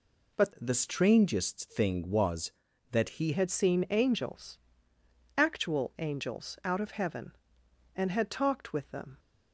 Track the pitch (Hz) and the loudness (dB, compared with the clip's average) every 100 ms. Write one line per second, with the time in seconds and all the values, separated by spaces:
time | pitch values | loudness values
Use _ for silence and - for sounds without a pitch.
0 | _ _ _ - 202 - 120 127 - - | _ _ _ 0 0 2 -2 -2 -2 2
1 | 185 226 196 98 - - - - 101 90 | 6 8 6 2 -2 -8 -8 0 2 2
2 | 85 107 95 85 - _ _ _ _ 117 | 0 2 2 0 -8 _ _ _ _ -2
3 | 110 - 160 147 185 - 190 180 180 208 | -2 -2 -2 0 -2 2 2 2 0 0
4 | 262 226 - - - - _ _ _ _ | 2 0 -4 -10 -18 -20 _ _ _ _
5 | _ _ _ - 311 - - 151 123 - | _ _ _ 0 0 0 -2 -2 -2 -4
6 | 160 143 123 110 - - 185 185 208 - | -6 -4 -6 -8 -12 -8 -4 -4 -4 -4
7 | 180 123 - _ _ _ _ _ _ - | -4 -4 -12 _ _ _ _ _ _ -4
8 | 190 196 220 - 277 269 - 151 - 135 | -2 0 -2 0 -2 -2 -6 -8 -6 -12
9 | - 131 _ _ _ | -12 -18 _ _ _